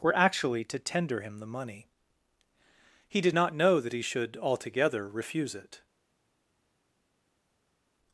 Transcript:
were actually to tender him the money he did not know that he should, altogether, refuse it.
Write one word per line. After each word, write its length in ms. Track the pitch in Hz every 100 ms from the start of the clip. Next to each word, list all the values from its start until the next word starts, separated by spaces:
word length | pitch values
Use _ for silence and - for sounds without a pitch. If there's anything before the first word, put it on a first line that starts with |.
were 140 | 160
actually 480 | 170 185 - 139 117
to 160 | 113 135
tender 420 | - 175 165 113
him 180 | 107 104
the 60 |
money 420 | 110 123 123 104 _ _ _ _ _ _ _ _ _ _ _ _ _
he 80 | 208
did 160 | 175
not 220 | 165 175
know 260 | 151 180 170
that 120 | 117
he 80 | 120
should, 340 | - 131 113 135
altogether, 720 | 143 123 120 123 151 120 101
refuse 460 | 107 110 160 135
it. 260 | 98 - - _ _ _ _ _ _ _ _ _ _ _ _ _ _ _ _ _ _ _ _ _ _ _